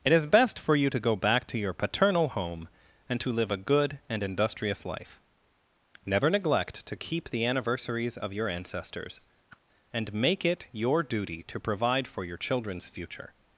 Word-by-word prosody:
It - - +6
is 165 -2 +7
best 215 +9 +6
for 155 - +3
you 140 -1 +4
to 130 - -1
go 115 0 +2
back 110 +6 +3
to 120 - -3
your 100 -3 -2
paternal 170 - +3
home, 85 -6 -6 0.4
and 125 -1 -2
to 125 - -1
live 115 -3 0
a 100 - +1
good 145 +7 +2
and 110 -3 -2
industrious 100 +1 -1
life. - - -9 0.8
Never 100 0 +3
neglect 185 -7 0
to - - -6
keep 165 0 -5
the 115 -2 0
anniversaries 120 -1 -1
of 105 -4 -6
your 110 +2 -2
ancestors, 90 -2 -6 0.7
and 110 -3 -4
make 170 - +2
it 175 +1 0
your 125 +8 +2
duty 100 - -4
to - - -8
provide 120 +5 +1
for 125 -7 -8
your 85 -1 -9
children's 105 -8 -3
future. - - -11
120 Hz, 175 wpm, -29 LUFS, 105-140 Hz, 0.8 s, is